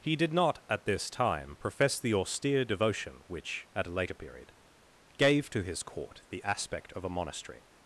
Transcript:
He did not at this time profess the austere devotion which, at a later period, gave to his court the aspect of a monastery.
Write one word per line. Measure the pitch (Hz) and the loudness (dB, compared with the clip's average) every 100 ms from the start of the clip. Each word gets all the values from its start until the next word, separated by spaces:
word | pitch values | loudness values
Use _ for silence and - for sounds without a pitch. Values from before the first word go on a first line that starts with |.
He | 151 | 0
did | 156 165 | 2 4
not | 170 165 - - | 4 4 2 -2
at | 107 | -2
this | - 95 - | 0 -2 -2
time | - 120 78 69 73 | 0 0 0 -6 -6
profess | 107 - 139 - | -6 2 2 2
the | 120 | 2
austere | 101 92 - 143 139 | 2 2 -2 2 2
devotion | 120 95 107 101 - 65 - | 2 2 2 2 -6 -12 -10
which, | 85 - - - | -10 -8 -10 -6
at | - | -4
a | 87 | -2
later | 90 90 | -2 -2
period, | - 69 62 - - - - - - - - | -4 -12 -14 -18 -20 -20 -20 -20 -20 -20 4
gave | 139 147 - | 6 6 2
to | 117 | -4
his | 90 80 | -2 -6
court | - - - - - | -8 -10 -10 -14 -12
the | - | -6
aspect | 98 101 - - - | -4 -2 -2 -6 -8
of | 98 | -8
a | 90 | -6
monastery. | 90 80 - - 58 - - | -4 -6 -8 -14 -18 -20 -20